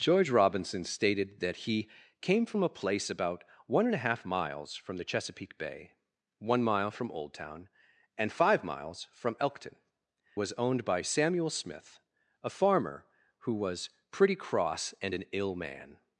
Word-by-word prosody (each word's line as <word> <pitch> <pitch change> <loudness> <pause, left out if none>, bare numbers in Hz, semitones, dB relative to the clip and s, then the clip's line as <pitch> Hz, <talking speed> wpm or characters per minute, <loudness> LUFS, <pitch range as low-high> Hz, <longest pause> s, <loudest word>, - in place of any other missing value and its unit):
George 180 0 +6
Robinson 95 -4 +4
stated 100 +2 +1
that 90 -1 -1
he 110 -2 -1 0.3
came 220 +5 +4
from 210 -4 0
a 170 - 0
place 100 +1 -1
about 85 0 -2 0.2
one 205 - +4
and 245 - +3
a 205 - 0
half 115 -1 0
miles 80 -6 -3
from - - -9
the - - -7
Chesapeake - - -5
Bay, - - -8 0.5
one 120 +3 +3
mile 105 -2 +3
from 115 +2 -6
Old 75 -1 -8
town, 75 +5 -12 0.5
and - - 0
five - - +5
miles - - -8
from - - -3
Elkton, - - -3 0.6
was 100 -2 -1
owned 125 0 +1
by 90 - +1
Samuel 160 +1 +2
Smith, 155 0 -7 0.4
a - - -4
farmer, 190 -2 +2 0.4
who 120 - -1
was 95 -4 -3 0.2
"pretty 195 0 +6
cross - - -1
and 95 -1 -2
an 90 +2 -4
ill 95 -1 -1
man." 75 -6 -10
105 Hz, 165 wpm, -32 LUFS, 90-155 Hz, 0.6 s, George